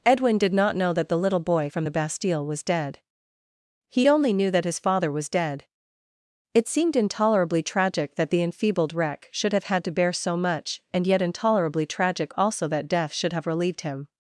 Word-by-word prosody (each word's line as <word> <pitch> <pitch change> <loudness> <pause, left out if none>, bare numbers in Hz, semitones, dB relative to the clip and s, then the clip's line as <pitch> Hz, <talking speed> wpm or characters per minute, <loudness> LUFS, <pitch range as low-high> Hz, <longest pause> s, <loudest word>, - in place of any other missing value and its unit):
Edwin 245 -2 +4
did 200 -2 +3
not 195 +1 +3
know 180 -1 +1
that 165 -1 -1
the 170 - +2
little 190 +1 +1
boy 165 -3 0
from 160 +2 -4
the 155 - -2
Bastille 155 +1 -2
was 150 +1 -5
dead. 160 -7 -2 0.9
He 260 +2 +4
only 290 -6 +4
knew 195 0 +2
that 180 -2 +1
his 170 -1 -2
father 190 -4 +1
was 150 +1 -5
dead. 155 -6 -2 0.9
It 230 0 +4
seemed 315 -2 +1
intolerably 200 -6 +2
tragic 185 -4 -1
that 165 -3 -1
the 175 -1 +2
enfeebled 175 -2 -1
wreck 160 -4 -3
should 210 0 -1
have 200 -2 +1
had 185 -4 -1
to 185 - -4
bear 175 +1 +2
so 175 0 -2
much, 175 -4 -2
and 180 0 0
yet 190 0 +4
intolerably 175 -4 +1
tragic 175 -3 -2
also 195 -3 +1
that 150 -1 -3
death 165 -4 0
should 175 -2 -1
have 165 -1 -5
relieved 170 +1 -2
him. 145 -1 -8
175 Hz, 195 wpm, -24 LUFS, 160-195 Hz, 0.9 s, Edwin